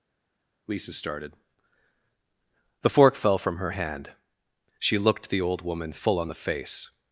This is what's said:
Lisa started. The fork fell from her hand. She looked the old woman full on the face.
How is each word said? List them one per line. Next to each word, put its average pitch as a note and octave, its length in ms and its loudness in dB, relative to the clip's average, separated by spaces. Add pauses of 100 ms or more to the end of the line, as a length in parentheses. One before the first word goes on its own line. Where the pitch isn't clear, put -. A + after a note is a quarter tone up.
(680)
Lisa G2+ 240 -2
started. D2+ 460 -6 (1400)
The A#2+ 80 4
fork C#3 240 8
fell G2 240 2
from F2 200 -4
her F2 140 -4
hand. D2+ 420 -8 (680)
She - 180 0
looked G#2 320 2
the G2 120 0
old F2+ 200 -2
woman E2 320 -6
full F#2+ 260 0
on E2 120 -4
the D#2 60 -8
face. - 540 -6 (220)